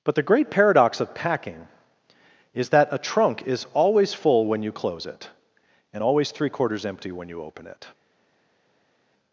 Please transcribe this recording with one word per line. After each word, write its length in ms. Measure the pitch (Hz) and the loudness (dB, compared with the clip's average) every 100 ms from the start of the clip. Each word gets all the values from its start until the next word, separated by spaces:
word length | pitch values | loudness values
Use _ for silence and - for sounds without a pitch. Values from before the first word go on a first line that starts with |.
But 120 | - | 0
the 80 | 151 | -2
great 260 | 139 233 277 | 2 2 2
paradox 500 | 190 208 160 117 - | 4 6 6 4 2
of 140 | 123 | -6
packing 540 | - 139 135 - 82 87 _ _ _ _ _ _ _ _ | -4 -4 -4 -8 -16 -20 _ _ _ _ _ _ _ _
is 160 | 123 120 | -6 2
that 180 | 147 147 | 4 4
a 60 | 135 | -2
trunk 460 | - - 202 110 | -2 0 0 0
is 200 | - 123 - | -4 -6 -2
always 400 | 143 180 214 196 | 0 2 2 0
full 320 | - 160 120 | 0 4 4
when 180 | 110 107 | 2 -2
you 80 | 107 | -4
close 340 | - 104 82 | -4 -6 -6
it 240 | - - - _ _ _ _ _ _ | -12 -14 -20 _ _ _ _ _ _
and 100 | 104 | -4
always 300 | 113 147 143 | 0 0 -2
three 180 | - 143 | -4 -6
quarters 360 | - 120 107 101 | -2 -2 -2 -6
empty 260 | 95 98 | -8 -12
when 160 | 90 87 | -12 -12
you 140 | 85 | -12
open 240 | 78 - 85 | -14 -16 -20
it. 220 | - - _ _ _ _ _ _ _ _ _ _ _ _ _ _ | -20 -20 _ _ _ _ _ _ _ _ _ _ _ _ _ _